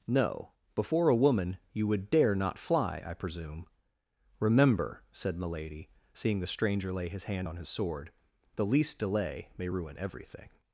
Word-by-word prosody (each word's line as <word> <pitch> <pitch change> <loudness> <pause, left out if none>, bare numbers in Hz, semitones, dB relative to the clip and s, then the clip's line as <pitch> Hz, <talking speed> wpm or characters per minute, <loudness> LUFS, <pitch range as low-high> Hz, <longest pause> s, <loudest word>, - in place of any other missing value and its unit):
"No; - - +1 0.2
before 165 0 +3
a - - +7
woman 110 -8 +4 0.2
you 110 0 0
would 105 -2 0
dare 155 -10 +6
not 95 -1 -1
fly, - - 0
I - - -6
presume?" 85 -2 -8 0.7
"Remember," 115 0 +4
said 95 -3 -3
Milady, 80 -3 -7 0.3
seeing 105 -3 0
the 90 - -4
stranger 100 0 0
lay 90 -1 -3
his 90 +1 -8
hand 95 -2 -3
on 80 -1 -7
his 85 -3 -9
sword, - - -4 0.5
"the 105 - +1
least 145 +8 +2
delay 105 -2 -2
may 90 0 -4
ruin 90 -5 -5
everything." - - -10
95 Hz, 160 wpm, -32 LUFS, 90-110 Hz, 0.7 s, a